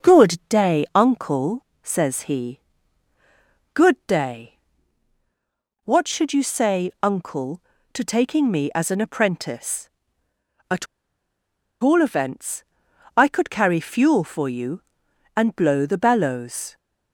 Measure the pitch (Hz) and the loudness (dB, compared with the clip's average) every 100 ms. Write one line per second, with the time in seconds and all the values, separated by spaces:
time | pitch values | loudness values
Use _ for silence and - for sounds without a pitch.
0 | - 359 196 170 _ 214 190 156 147 190 | 8 8 8 4 _ 0 2 0 2 2
1 | 247 233 - 143 139 240 _ _ - - | 2 0 -4 -2 -2 -6 _ _ -8 -2
2 | 143 127 - 139 120 120 _ _ _ _ | -2 -4 -6 -6 -6 -12 _ _ _ _
3 | _ _ _ _ _ _ _ - 359 262 | _ _ _ _ _ _ _ 2 4 2
4 | - 175 131 117 117 _ _ _ _ _ | -2 -2 -2 -8 -18 _ _ _ _ _
5 | _ _ _ _ _ _ _ _ - 302 | _ _ _ _ _ _ _ _ 0 0
6 | - - 302 277 262 - 220 190 180 _ | 0 -4 -2 -2 -2 -2 0 0 -4 _
7 | 202 196 - 143 131 170 _ _ _ - | -2 -2 -6 -8 -8 -10 _ _ _ -10
8 | 226 220 254 311 269 165 143 165 160 190 | -4 -2 0 0 0 0 -2 -4 -4 -4
9 | 214 - 208 170 - 117 - - - _ | -4 -2 -2 -2 -8 -10 -8 -10 -12 _
10 | _ _ _ _ _ _ _ 180 - _ | _ _ _ _ _ _ _ -6 -6 _
11 | _ _ _ _ _ _ _ _ 254 339 | _ _ _ _ _ _ _ _ 2 2
12 | 294 151 131 - - - _ _ _ _ | 2 -2 -4 -8 -12 -14 _ _ _ _
13 | - - 285 - - 196 196 170 - - | -2 2 2 2 -4 -2 0 0 -4 0
14 | 285 262 156 - 139 123 123 175 _ _ | 2 2 -2 -6 -6 -4 -8 -8 _ _
15 | _ _ _ - 226 - 160 139 143 190 | _ _ _ -2 -2 0 0 2 -2 0
16 | 233 240 147 127 120 - - _ _ _ | 2 2 0 -4 -10 -12 -14 _ _ _
17 | _ | _